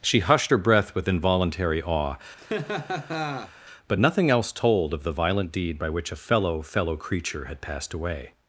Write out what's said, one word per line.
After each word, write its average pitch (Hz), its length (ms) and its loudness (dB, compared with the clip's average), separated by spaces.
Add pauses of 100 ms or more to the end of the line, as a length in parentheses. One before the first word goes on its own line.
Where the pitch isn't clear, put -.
She - 180 2
hushed 143 300 4
her 135 60 6
breath 104 380 4
with 95 140 -2
involuntary 90 720 2
awe, 76 320 -2 (1700)
but 98 140 0
nothing 156 320 4
else 117 200 2
told 90 440 2
of 76 80 -8
the 82 80 0
violent 87 400 0
deed 85 260 -2
by 80 120 -4
which 82 220 -4
a 82 80 -10
fellow 87 440 0
fellow 85 320 -2
creature 80 500 -6
had 76 160 -12
passed 73 320 -8
away. 80 380 -6 (160)